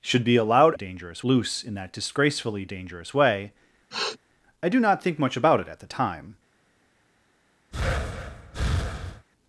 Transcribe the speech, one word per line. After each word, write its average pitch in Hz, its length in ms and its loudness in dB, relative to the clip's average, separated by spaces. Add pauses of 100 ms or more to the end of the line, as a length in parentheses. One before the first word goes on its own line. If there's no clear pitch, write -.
should 123 220 0
be 120 120 4
allowed 120 400 6
dangerous 90 500 -12
loose 123 400 0
in 110 100 -8
that 95 180 -10
disgracefully 113 720 -2
dangerous 90 500 -12
way, 107 380 2 (1120)
I 170 60 0
do 247 100 4
not 202 240 4
think 165 160 -2
much 131 180 0
about 131 240 4
it 82 80 -10
at 80 120 -16
the 101 60 -20
time. 95 480 -6 (3250)